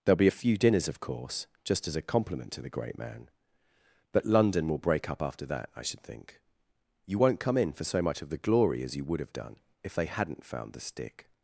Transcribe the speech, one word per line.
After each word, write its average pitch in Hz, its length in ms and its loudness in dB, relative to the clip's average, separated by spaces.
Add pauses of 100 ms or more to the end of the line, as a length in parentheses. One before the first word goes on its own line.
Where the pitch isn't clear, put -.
There'll 95 120 8
be 95 100 8
a 95 60 10
few 113 260 0
dinners 104 300 4
of 76 140 -6
course, - 460 -8 (160)
just - 240 -2
as 78 100 -4
a 78 40 -2
compliment 85 520 -2
to - 80 -12
the 60 80 -12
great 58 280 -8
man, 57 320 -12 (840)
but - 120 2
London 104 440 4
will 76 100 0
break 78 300 0
up 76 140 -6
after 71 260 -6
that, 67 280 -6
I 62 80 -12
should - 180 -8
think. - 400 -16 (640)
You 98 140 -4
won't 127 220 4
come 127 180 0
in 90 160 0
for 82 120 -8
so 90 180 0
much 82 180 -2
of 71 80 -12
the 76 80 -6
glory 95 460 2
as 64 140 -8
you 69 80 -6
would 78 140 -4
have - 140 -8
done 50 240 -12 (260)
if - 120 -10
they 82 120 0
hadn't 85 380 -6
found 55 280 -10
the 58 80 -14
stick. - 480 -12 (140)